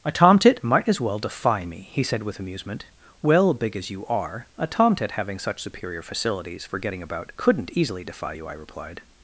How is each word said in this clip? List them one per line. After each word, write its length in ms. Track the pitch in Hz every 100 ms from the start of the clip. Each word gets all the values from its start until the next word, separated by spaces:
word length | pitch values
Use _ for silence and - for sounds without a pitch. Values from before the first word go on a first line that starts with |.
"A 80 | 151
tomtit 520 | - 175 196 233 269
might 240 | 117 143 233
as 120 | 202
well 200 | 117 104
defy 440 | 104 - 131 104
me," 240 | 87 87 95
he 100 | -
said 220 | 127 113
with 160 | 107 98
amusement. 480 | 95 92 - 104 - _ - _
"Well, 320 | 151 165 190
big 220 | 123 113
as 160 | 98 -
you 140 | 95 -
are, 400 | 113 90 107 - -
a 80 |
tomtit 460 | 160 - 226 208 107
having 260 | - 98 95
such 240 | - -
superior 400 | 98 - 92 85
facilities 640 | - - 113 95 87 87
for 140 | - 98
getting 240 | 101 92
about 300 | 82 85 85 -
couldn't 320 | - 180 87 170
easily 260 | 139 92
defy 300 | 80 - 71
you," 160 | 78 78
I 60 |
replied. 480 | 76 76 - 80 87 - _